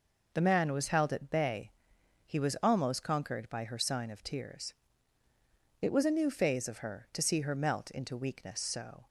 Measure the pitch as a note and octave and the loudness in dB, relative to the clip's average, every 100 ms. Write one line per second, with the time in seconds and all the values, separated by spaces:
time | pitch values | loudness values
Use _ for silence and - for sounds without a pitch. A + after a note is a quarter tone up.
0 | _ _ _ - F#3 F#3 D#3 C#3 - D#3+ | _ _ _ 2 4 6 4 0 2 2
1 | D3+ C#3+ C#3 D#3 C#3+ G#2 - _ _ _ | 2 0 0 2 2 -2 -8 _ _ _
2 | _ _ _ D#3 C#3+ - G#3+ A3 C3 B2+ | _ _ _ 0 0 2 4 4 4 0
3 | - D3+ C#3+ A#2+ A2+ A#2 A2+ B2 - C3 | 0 0 0 -6 -4 -6 -6 -4 -2 -2
4 | A#2 G#2 - C#3 A2+ - - - _ _ | -4 -8 -6 -6 -8 -10 -12 -14 _ _
5 | _ _ _ _ _ _ _ _ F#3+ C#4 | _ _ _ _ _ _ _ _ 2 2
6 | D4+ D#4 D4+ - E3 B2+ A#2+ A2 A2 G2+ | 2 2 0 2 2 2 -4 -8 -8 -8
7 | - - - E3 C#3+ C#3 D3+ A2 - - | -10 -4 0 0 0 0 0 -2 -6 -10
8 | C3 B2 C3+ - - A#2+ - A#2+ A#2 - | -6 -4 -4 -6 -10 -6 -6 -6 -8 -16
9 | - | -20